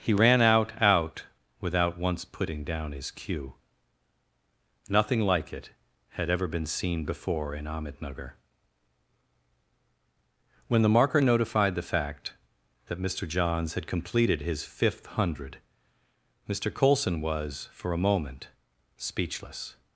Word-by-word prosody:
He 110 - +2
ran 120 +4 +7
out 110 -1 +6
out 85 -7 +4 0.3
without 85 -1 0
once 90 -1 -2
putting 80 -3 -5
down 80 0 -5
his 70 -2 -7
cue. 65 -3 -7 1.4
Nothing 105 +3 +3
like 95 -6 +1
it - - -10 0.4
had 85 - -3
ever 90 +1 +1
been 80 0 -4
seen 80 +1 -2
before 75 0 -3
in 75 0 -7
Ahmednugger. 75 -3 -8 2.4
When 115 -2 +4
the 110 - +5
marker 130 +7 +5
notified 115 -6 +3
the 85 - -4
fact 75 -3 -3 0.5
that 85 - -5
Mister 95 +1 -3
Johns 85 -1 -1
had - - -4
completed 90 -1 +1
his 75 -1 -3
fifth - - -1
hundred, 75 -9 -3 0.9
Mister 100 +1 -2
Colson 135 - +3
was, 75 -3 -4
for 90 - -5
a 85 +3 -1
moment, 75 -11 -1 0.5
speechless. - - -5
85 Hz, 125 wpm, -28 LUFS, 80-105 Hz, 2.4 s, ran